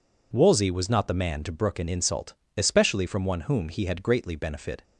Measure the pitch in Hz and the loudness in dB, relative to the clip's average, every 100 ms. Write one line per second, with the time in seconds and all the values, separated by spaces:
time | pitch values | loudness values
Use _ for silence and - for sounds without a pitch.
0 | _ _ _ 113 190 131 98 90 92 117 | _ _ _ 4 6 6 2 0 0 0
1 | - 92 87 73 78 80 107 - 85 90 | 2 0 0 -2 -6 -2 -2 -2 -4 -2
2 | - 78 - _ _ - - 208 208 101 | -2 -4 -8 _ _ -2 2 4 4 0
3 | 90 101 95 90 80 135 80 - 90 87 | -2 -2 -2 -2 -2 -2 -2 -4 -4 -2
4 | 107 120 - 78 80 71 - - _ | 0 0 0 -6 -6 -6 -8 -10 _